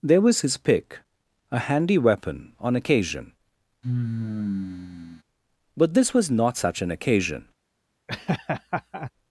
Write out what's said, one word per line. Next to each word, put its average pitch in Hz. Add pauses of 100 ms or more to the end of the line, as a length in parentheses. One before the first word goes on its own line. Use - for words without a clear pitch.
There 165
was 233
his 135
pick, - (520)
a 127
handy 165
weapon 101
on 123
occasion; 92 (2500)
but 165
this 247
was 208
not 117
such -
an 90
occasion. 85 (1800)